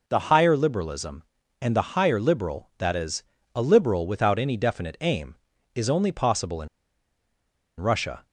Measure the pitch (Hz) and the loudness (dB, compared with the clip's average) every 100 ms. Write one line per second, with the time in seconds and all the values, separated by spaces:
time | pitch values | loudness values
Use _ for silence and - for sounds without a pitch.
0 | _ 113 - 156 170 147 151 110 80 73 | _ -2 4 4 6 4 0 -2 -6 -6
1 | 78 76 _ _ _ _ 123 110 - 185 | -10 -12 _ _ _ _ 0 0 0 0
2 | 185 110 120 160 87 71 - _ 90 87 | 2 2 2 0 -2 -6 -12 _ -2 -2
3 | 80 - _ _ _ 123 127 220 143 92 | -4 -8 _ _ _ -4 4 4 4 -2
4 | 85 104 107 101 139 113 117 - 85 - | -2 0 2 2 -2 -2 -2 -2 -10 -6
5 | 170 107 69 - _ _ _ - 113 160 | -4 -4 -6 -18 _ _ _ -4 0 0
6 | 196 - 123 110 92 85 78 _ _ _ | 0 0 0 0 -4 -8 -10 _ _ _
7 | _ _ _ _ _ _ _ - 98 113 | _ _ _ _ _ _ _ -6 -2 0
8 | - - _ | -2 -10 _